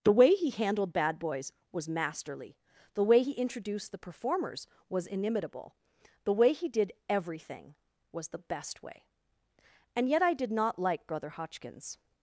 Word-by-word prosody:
The 210 Hz, -, +8 dB
way 250 Hz, -, +10 dB
he 365 Hz, -6 st, +4 dB
handled 205 Hz, -5 st, -1 dB
bad 155 Hz, +1 st, +1 dB
boys 140 Hz, -5 st, -4 dB, 0.2 s
was 170 Hz, -3 st, -5 dB
masterly. 160 Hz, 0 st, -5 dB, 0.4 s
The 205 Hz, -, +3 dB
way 235 Hz, +4 st, +8 dB
he 280 Hz, +2 st, -2 dB
introduced 225 Hz, -5 st, -4 dB
the 195 Hz, -, -11 dB
performers 245 Hz, -, -4 dB, 0.2 s
was 185 Hz, -1 st, -2 dB
inimitable. 205 Hz, +2 st, -4 dB, 0.5 s
The 200 Hz, -, +3 dB
way 235 Hz, +6 st, +7 dB
he 340 Hz, +2 st, -4 dB
did 215 Hz, -6 st, +1 dB, 0.2 s
everything 165 Hz, -6 st, -4 dB, 0.4 s
was 165 Hz, -1 st, -7 dB
the -, -, -10 dB
best 175 Hz, -, -8 dB
way. -, -, -16 dB, 0.9 s
And 245 Hz, +2 st, +2 dB
yet 315 Hz, +5 st, +4 dB
I 350 Hz, -1 st, +6 dB
did 255 Hz, -7 st, -4 dB
not 220 Hz, -3 st, +1 dB
like 180 Hz, -3 st, -1 dB
Brother 155 Hz, -2 st, -6 dB
Hotchkins. 165 Hz, 0 st, -10 dB
205 Hz, 160 wpm, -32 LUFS, 170-245 Hz, 0.9 s, way